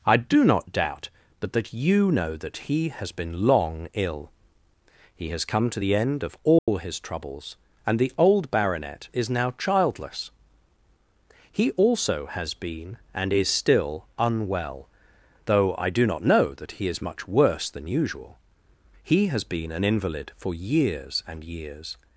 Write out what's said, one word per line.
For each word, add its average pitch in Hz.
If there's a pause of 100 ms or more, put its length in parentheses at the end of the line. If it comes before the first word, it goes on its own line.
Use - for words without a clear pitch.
I 214
do 285
not 110
doubt 78 (300)
but -
that 113
you 190
know 85
that 80
he 160
has 101
been 85
long 82
ill. 82 (840)
He 85
has 82
come 113
to 110
the 98
end 131
of -
all 156
his 85
troubles, 76 (300)
and 110
the 127
old 185
baronet 85
is 120
now 123
childless. 160 (1200)
He 233
also 180
has 85
been, 85 (160)
and 95
is 98
still, 82 (120)
unwell, 95 (560)
though 98
I 90
do 117
not 80
know 123
that -
he 95
is 85
much -
worse 98
than 73
usual. 92 (640)
He 196
has 127
been 82
an 87
invalid 95
for 90
years 92
and 80
years. 80 (180)